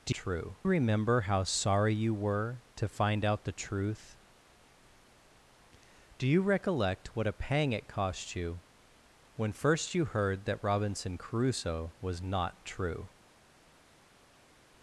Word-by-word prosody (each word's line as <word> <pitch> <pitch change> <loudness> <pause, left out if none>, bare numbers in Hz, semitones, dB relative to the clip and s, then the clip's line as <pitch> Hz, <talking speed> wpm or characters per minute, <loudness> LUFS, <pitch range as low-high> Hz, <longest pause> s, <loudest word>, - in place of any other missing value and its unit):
Do - - 0
true 95 - -4
remember 120 - +4
how 95 -1 +2
sorry 100 +4 +4
you 110 +1 +1
were 105 +3 -1 0.2
to 110 - -2
find 105 +1 +1
out 105 0 +1
the 105 - -4
truth? 105 0 -5 2.0
Do 130 - 0
you 165 +7 +6
recollect 185 - +1
what 110 -2 0
a - - 0
pang 145 0 +1
it 105 -2 -2
cost 95 -3 -3
you 85 -1 -5 0.8
when 110 -2 -1
first 155 - +2
you 170 -5 +3
heard 100 -3 0
that 100 - -2
Robinson 100 -3 -1
Crusoe 85 -9 -1
was 90 -2 -5
not 95 -2 -3
true? - - -5
105 Hz, 125 wpm, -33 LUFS, 95-120 Hz, 2.0 s, you